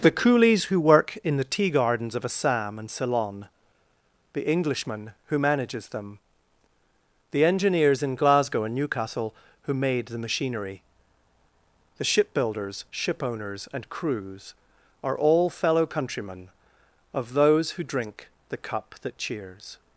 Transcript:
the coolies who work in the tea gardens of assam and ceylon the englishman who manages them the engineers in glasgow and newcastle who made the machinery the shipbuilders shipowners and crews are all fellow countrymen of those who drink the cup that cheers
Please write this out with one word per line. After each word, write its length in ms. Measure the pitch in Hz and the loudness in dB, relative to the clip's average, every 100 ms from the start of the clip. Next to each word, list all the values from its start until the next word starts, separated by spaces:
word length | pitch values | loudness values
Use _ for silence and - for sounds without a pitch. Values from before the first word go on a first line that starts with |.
the 80 | 240 | 6
coolies 560 | - 240 240 226 214 | 6 4 6 6 4
who 140 | - 190 | 2 2
work 400 | 156 156 - - | 8 8 6 -6
in 140 | 165 139 | -2 -2
the 60 | |
tea 260 | 131 - 196 | -2 -2 0
gardens 460 | 143 120 117 113 | 2 2 0 -4
of 100 | 117 | -6
assam 540 | 120 - 147 120 104 107 | -6 -2 0 0 -4 -8
and 100 | 110 | -12
ceylon 600 | - 127 120 104 98 101 _ _ _ _ _ _ _ _ | -6 -2 0 -2 -8 -16 _ _ _ _ _ _ _ _
the 160 | 143 147 | -6 0
englishman 640 | 165 156 127 - 107 107 - | 0 0 -2 -6 -8 -12 -18
who 120 | _ 147 | _ 0
manages 520 | 143 147 123 123 - | 2 0 -2 -8 -8
them 300 | 113 101 101 _ _ _ _ _ _ _ _ _ _ _ | -10 -10 -16 _ _ _ _ _ _ _ _ _ _ _
the 100 | 147 | 2
engineers 580 | 160 190 196 175 147 135 | 2 4 2 4 4 4
in 140 | 143 | -2
glasgow 480 | 127 143 143 135 123 | 2 4 4 4 -2
and 100 | 110 | -2
newcastle 640 | 123 147 131 113 - 110 _ _ _ | -4 -4 -4 -6 -4 -6 _ _ _
who 100 | - | -6
made 340 | 135 135 127 113 | -2 0 -2 -4
the 180 | 117 | -8
machinery 580 | 113 - 131 117 98 98 _ _ _ _ _ _ _ _ _ _ _ _ | -6 -4 -4 -4 -6 -10 _ _ _ _ _ _ _ _ _ _ _ _
the 80 | |
shipbuilders 800 | - - 208 151 117 107 101 101 - | 0 0 2 0 -2 -2 -6 -8 -14
shipowners 760 | - - 170 135 113 104 101 - | -6 -6 -4 -6 -6 -8 -10 -10
and 160 | 131 107 | -12 -10
crews 640 | - 160 117 95 98 - _ _ _ _ _ | -6 -4 -4 -6 -14 -18 _ _ _ _ _
are 160 | 135 131 | -6 0
all 320 | 151 165 175 | 4 4 2
fellow 380 | - 170 165 160 | 0 0 2 0
countrymen 640 | 156 127 - 101 92 92 _ _ _ _ _ _ | -4 -6 -8 -10 -14 -18 _ _ _ _ _ _
of 220 | 135 120 | -8 -4
those 380 | 131 147 156 160 | 2 4 4 0
who 120 | - | -8
drink 440 | 143 135 110 - - _ _ | -6 -4 -6 -12 -20 _ _
the 80 | - | -12
cup 360 | - 110 - - | -6 -6 -6 -10
that 160 | 127 - | -10 -8
cheers 600 | - 110 95 92 - - _ | -8 -8 -10 -16 -20 -20 _